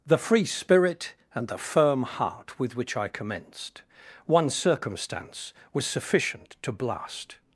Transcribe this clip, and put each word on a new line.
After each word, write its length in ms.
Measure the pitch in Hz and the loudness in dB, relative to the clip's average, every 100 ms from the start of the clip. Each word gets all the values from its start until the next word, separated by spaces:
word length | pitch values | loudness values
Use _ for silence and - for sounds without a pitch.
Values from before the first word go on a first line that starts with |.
The 140 | - 196 | 4 2
free 280 | - 226 | 4 2
spirit 680 | 185 - - 185 180 175 - - _ | 2 -4 4 6 6 -2 -12 -14 _
and 120 | - 120 | -8 -6
the 120 | - | -8
firm 440 | - 165 147 135 | 0 4 4 2
heart 560 | 120 - 104 - - - | -2 -2 -4 -4 -18 -6
with 160 | 127 | -4
which 220 | 120 - 113 | -4 -4 -4
I 100 | 101 | -4
commenced, 760 | - 104 95 - - - - _ - - - | -6 -6 -8 -10 -16 -16 -16 _ -20 -20 -14
one 240 | - 165 147 | 4 4 4
circumstance 1040 | - 185 156 113 95 - 87 - - - - - | 2 2 2 -2 -8 -8 -10 -10 -16 -16 -18 -8
was 120 | 143 | -6
sufficient 720 | - 127 - 185 - - - - | -4 -6 2 2 2 -8 -16 -10
to 80 | - | -8
blast. 680 | 104 123 101 - - - - _ | -6 -6 -6 -8 -14 -14 -20 _